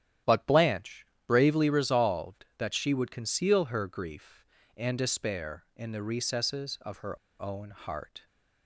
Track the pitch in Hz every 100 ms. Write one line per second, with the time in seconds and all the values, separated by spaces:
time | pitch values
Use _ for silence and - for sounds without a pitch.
0 | _ _ - 113 - 147 165 95 - -
1 | _ _ - 120 147 156 151 147 131 127
2 | 113 85 87 - - _ 107 - 143 135
3 | 123 - 113 - 180 202 143 117 98 -
4 | 85 76 - - _ _ _ - 123 123
5 | 127 - 110 95 78 78 _ - 113 107
6 | 104 120 - 120 117 139 139 - 104 98
7 | 101 - _ _ 98 98 104 98 - 76
8 | - - _ _ _ _